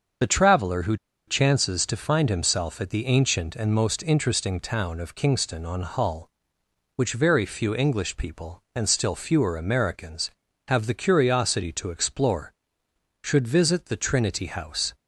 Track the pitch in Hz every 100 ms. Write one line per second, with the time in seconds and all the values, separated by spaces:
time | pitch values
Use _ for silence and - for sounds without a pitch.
0 | _ _ 123 - 196 180 95 90 87 110
1 | _ _ _ - 139 139 - 90 - 107
2 | - 156 139 92 - 98 82 - 98 107
3 | 127 127 135 - 82 - 107 107 110 -
4 | 160 151 - 107 104 90 - 113 90 82
5 | 85 - 143 127 - 80 82 92 87 -
6 | 104 80 - _ _ _ _ _ _ -
7 | 120 117 160 151 98 - 110 120 143 113
8 | 90 - 82 - 82 87 _ 127 107 -
9 | 110 - - 160 104 82 85 127 98 -
10 | 87 80 - _ _ _ - 131 110 117
11 | - 175 123 127 117 - 87 - 95 82
12 | - - 135 87 - _ _ _ _ _
13 | _ _ - 147 117 160 160 - - 110
14 | - 135 107 - 87 - 80 - - -